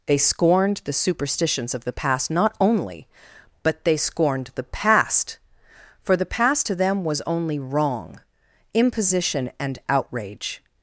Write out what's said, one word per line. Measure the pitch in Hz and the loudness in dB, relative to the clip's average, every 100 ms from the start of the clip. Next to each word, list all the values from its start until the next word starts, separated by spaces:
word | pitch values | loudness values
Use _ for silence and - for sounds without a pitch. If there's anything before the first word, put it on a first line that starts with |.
They | - 143 | 2 2
scorned | - - 170 180 196 202 | 2 2 4 4 4 0
the | - | -4
superstitions | 143 - 165 139 - 123 - 120 | -2 -2 -2 -4 -2 -2 -2 -4
of | 123 | -4
the | 135 | -6
past | - 143 127 - | -4 -2 0 0
not | 160 214 - | 0 0 2
only, | 196 226 101 82 - - - - - _ | 2 2 -2 -8 -16 -20 -20 -20 -20 _
but | 160 156 | -4 0
they | 175 151 | 0 0
scorned | - - 156 135 127 | 0 0 0 0 -6
the | - | -8
past; | - - 214 214 - - - - _ _ _ - - _ | -8 -4 2 2 2 -2 -4 -12 _ _ _ -20 -20 _
for | - 180 | 0 0
the | |
past | 180 - 240 285 - | 0 0 0 0 -2
to | |
them | 180 185 202 | 0 0 0
was | 165 151 | -2 -4
only | - 170 165 147 | -2 -2 -2 -4
wrong, | 131 147 147 120 82 131 _ _ _ _ _ | -2 0 0 -2 -8 -18 _ _ _ _ _
imposition | 220 247 226 185 180 - 147 127 - | 2 2 2 0 0 0 -2 -4 -6
and | 139 127 - | -6 -6 0
outrage. | 135 - 123 101 101 - - _ _ | 0 0 -8 -8 -10 -12 -12 _ _